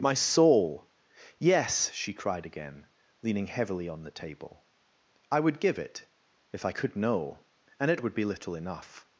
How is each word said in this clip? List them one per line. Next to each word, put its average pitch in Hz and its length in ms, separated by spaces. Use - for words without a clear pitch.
"My 135 140
soul! 117 720
yes!" 160 560
she - 180
cried 92 360
again, 73 400
leaning 101 240
heavily 92 420
on 80 140
the 78 80
table, - 560
"I 151 100
would 156 200
give 190 180
it - 300
if - 120
I 95 80
could 101 300
know, 98 480
and 139 100
it 151 140
would 110 100
be 107 120
little 92 300
enough!" 85 520